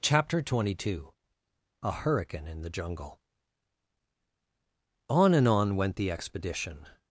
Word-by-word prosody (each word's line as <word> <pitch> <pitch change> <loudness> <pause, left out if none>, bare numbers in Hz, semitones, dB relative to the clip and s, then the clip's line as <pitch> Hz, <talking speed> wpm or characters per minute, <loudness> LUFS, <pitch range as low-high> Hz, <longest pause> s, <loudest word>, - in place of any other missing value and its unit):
CHAPTER 150 +3 +4
twenty 110 - -1
two 90 -5 -7 0.7
A - - -1
HURRICANE 75 - -2
IN 80 0 -11
THE 85 - -9
JUNGLE 85 -2 -8 1.9
On 180 +4 +7
and 135 -6 +6
on 105 -3 +4
went 95 -1 0
the 100 -2 -1
expedition. 85 - -6
100 Hz, 120 wpm, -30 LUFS, 85-140 Hz, 1.9 s, On